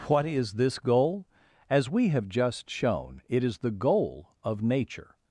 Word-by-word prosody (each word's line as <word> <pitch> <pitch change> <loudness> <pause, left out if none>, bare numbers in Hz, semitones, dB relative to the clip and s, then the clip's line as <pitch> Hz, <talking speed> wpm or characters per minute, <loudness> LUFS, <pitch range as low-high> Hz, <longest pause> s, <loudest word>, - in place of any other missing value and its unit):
What 145 -1 +4
is 130 -9 -2
this 125 +3 +1
goal? 150 +11 +2 0.4
As 135 -2 +3
we 240 +3 +3
have 130 - 0
just 125 +4 -1
shown, 65 0 -2
it 125 +1 +1
is 120 -6 -1
the 120 - -2
goal 100 -3 0
of 110 -2 -4
nature. 125 +1 -2
125 Hz, 170 wpm, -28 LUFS, 115-140 Hz, 0.4 s, What